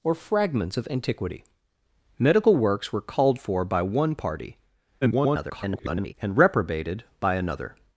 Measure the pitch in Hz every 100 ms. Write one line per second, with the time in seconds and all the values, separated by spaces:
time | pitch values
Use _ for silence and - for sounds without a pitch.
0 | 160 160 - 208 202 127 87 127 113 131
1 | - - 90 - _ _ _ _ _ _
2 | _ - 123 208 220 165 110 101 - 107
3 | - - 135 123 - 92 92 92 95 117
4 | 156 147 87 80 - - _ _ _ _
5 | 127 117 139 147 - - 98 95 - 87
6 | 98 - 104 98 190 113 85 80 80 101
7 | - _ 95 92 90 67 64 - _